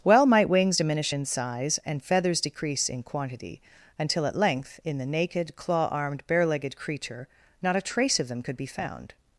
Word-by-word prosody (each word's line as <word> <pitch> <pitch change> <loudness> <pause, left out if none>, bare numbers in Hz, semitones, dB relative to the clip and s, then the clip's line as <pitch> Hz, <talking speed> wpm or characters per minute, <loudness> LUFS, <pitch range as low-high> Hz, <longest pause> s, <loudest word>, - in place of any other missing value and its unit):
Well 225 +9 +9
might 220 -7 +7
wings 185 -1 +5
diminish 150 -3 +1
in 140 -1 -3
size, 130 +3 -1
and 145 -4 -5
feathers 180 0 +2
decrease 145 -2 -1
in 125 -1 -8
quantity, 135 -2 -8 0.4
until 155 0 0
at - - -4
length, 160 -10 0
in 150 -4 -4
the 130 - -6
naked, 170 +2 -2
claw 165 -3 0
armed, 145 -2 -4
bare 170 +1 +4
legged 145 -4 -2
creature, 130 -4 -8 0.3
not 185 +1 +2
a - - +2
trace 250 +7 +2
of - - -4
them 120 0 -7
could 130 +1 -7
be 135 0 -7
found! - - -9
150 Hz, 190 wpm, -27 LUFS, 135-175 Hz, 0.4 s, Well